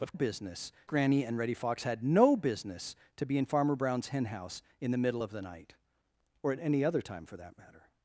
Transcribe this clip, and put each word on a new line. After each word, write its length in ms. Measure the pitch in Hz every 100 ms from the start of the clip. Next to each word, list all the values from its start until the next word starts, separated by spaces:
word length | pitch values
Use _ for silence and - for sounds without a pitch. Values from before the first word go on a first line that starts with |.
Of 140 | 135
business, 600 | 165 127 101 98 90 - _
Granny 380 | - 151 139 139
and 140 | 127 117
Reddy 180 | 117
Fox 300 | 120 120 117
had 180 | 123 113
no 320 | 123 180 262
business 640 | 269 147 104 101 85 - - _
to 100 | -
be 120 | 131 139
in 80 |
Farmer 320 | 135 147 143 139
Brown's 320 | 131 127 -
henhouse 520 | 139 110 104 90 - _ _
in 100 | 123
the 60 | 123
middle 260 | 123 120
of 100 | 107
the 120 | 104
night, 320 | 92 85 82 - _ _ _ _ _ _
or 80 | 143
at 80 | 135
any 240 | 165 143
other 200 | 147 165
time, 240 | - 90 78
for 100 | 92
that 220 | 87 -
matter. 320 | - 85 _ _